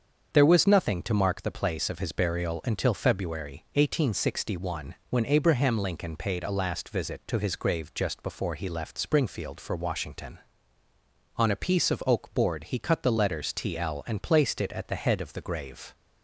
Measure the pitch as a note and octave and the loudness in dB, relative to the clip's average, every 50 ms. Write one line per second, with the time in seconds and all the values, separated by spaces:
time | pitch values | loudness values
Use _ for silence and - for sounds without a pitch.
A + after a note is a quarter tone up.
0 | _ _ _ _ _ _ - D3 C#3+ D3+ F3 D#3+ - G3 G#3 G3 - - G2 F2 | _ _ _ _ _ _ 6 6 8 8 8 6 6 6 4 4 4 2 -2 -2
1 | - - G#2+ G#2 G2 F#2 F2 - - G#2+ - - - F2+ E2 D#2 - - F2+ - | 0 2 4 4 4 4 2 0 -4 -6 -4 -2 -2 -2 0 -2 -4 -4 -4 -4
2 | F#2+ E2 - - F#2 E2+ E2+ F2 F2 E2+ E2+ D#2+ - A#2+ A2 - - B2 G#2 - | -4 -4 0 0 0 0 0 0 -2 -2 -2 -2 -2 -2 -2 2 2 0 0 2
3 | - C3+ A2 F#2 G2 E2 E2 D#2+ D2+ D2 C#2+ D2 _ _ _ C#3+ D3 - - - | 2 2 2 2 -2 -4 -4 -6 -8 -10 -12 -14 _ _ _ 2 2 2 2 0
4 | D#3 B2 G2 - - C#3+ - - - - G2 E2+ F#2 F#2 E2+ D#2+ C#2+ C#2 - _ | 0 0 0 0 -2 -2 -2 -2 -4 -4 -4 -2 -2 -4 -4 -4 -8 -10 -12 _
5 | _ _ - B2 A2+ G#2+ D3 D3+ C#3 E3+ D3 A#2+ C#3 C3 A#2 A2 G2 F#2+ F2 - | _ _ 0 0 2 2 2 4 4 2 2 4 2 2 2 0 0 -2 -4 -4
6 | - E2+ D#2+ - - G2+ F#2 F2 D#2 G#2 G2+ G2 F#2+ F2+ F2 - - - - G2 | -6 -8 -8 -4 -4 -4 -2 -2 -4 -2 -2 -2 -2 -2 -4 -6 -8 -4 -4 -4
7 | E2 - - - _ - - G#2 F#2+ F#2+ E2+ - - G#2+ F2 E2 D#2 - _ - | -4 -4 -6 -10 _ -4 -2 -2 -2 -2 -4 -2 -2 -2 -2 -2 -4 -8 _ -4
8 | G2 E2 - _ - F#2 - - G2 F2 E2 - G2+ F2+ E2 D#2+ D#2+ - - - | -4 -4 -4 _ -8 -10 -6 -4 -4 -4 -4 -4 -6 -4 -4 -4 -6 -6 -8 -10
9 | - - - D3 C3 G2 - - D#2+ C#2 C#2+ - - - F#2+ E2 E2+ E2+ D#2+ - | -4 0 2 2 2 0 -4 -6 -8 -8 -10 -12 -6 -6 -4 -2 -2 -4 -2 -4
10 | - D2+ D2 - - B2 - - _ _ _ _ _ _ _ _ _ _ _ _ | -6 -8 -8 -10 -12 -12 -14 -16 _ _ _ _ _ _ _ _ _ _ _ _
11 | _ _ _ _ _ _ _ - A2+ A2 G2+ - - - F#3 F3 - - D3 - | _ _ _ _ _ _ _ 0 2 2 2 0 0 0 2 2 2 0 0 0
12 | - C3+ B2 - - - - B2+ A#2 F#2 E2 D#2 D#2 - - A#2+ - - E3 - | 2 2 2 2 0 -4 0 0 0 2 0 -4 -6 -6 -6 -6 0 0 -2 2
13 | - B2+ A2+ G#2+ G#2 F#2+ E2+ D2+ - - - - - G#2 E2 D#2+ E2+ D#2+ D2+ C#2+ | 2 0 2 4 2 2 0 -2 -4 -6 -6 -4 -4 -4 -2 -2 -2 -2 -2 -4
14 | - - A2+ G2+ - - D#3+ D#3 C#3+ - - - G2+ - - G2 - - F#2+ - | -4 -4 -4 -4 0 4 4 4 4 2 0 -2 -4 -4 -4 -8 -6 -6 -6 -2
15 | - C3 A2 F2+ F2 - - F#2 D#2 - F2 D#2+ C#2+ C2+ A#1+ - - - - _ | 0 0 0 0 -2 -8 -8 -10 -6 -4 -6 -4 -6 -10 -12 -14 -16 -18 -18 _
16 | _ _ _ _ | _ _ _ _